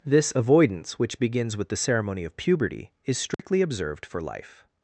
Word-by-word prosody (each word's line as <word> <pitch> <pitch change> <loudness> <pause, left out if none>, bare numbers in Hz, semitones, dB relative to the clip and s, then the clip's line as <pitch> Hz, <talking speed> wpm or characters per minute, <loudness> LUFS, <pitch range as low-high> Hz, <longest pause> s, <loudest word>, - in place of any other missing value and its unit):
This 150 +1 +4
avoidance, 130 - +4
which 120 - -2
begins 120 -2 -1
with 100 -1 -5
the - - -3
ceremony 105 -8 0
of 85 - -10
puberty, 180 0 -1
is 130 -3 -1
strictly 190 -1 -1
observed 120 - -2
for - - -8
life. - - -12
125 Hz, 175 wpm, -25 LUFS, 105-150 Hz, -, This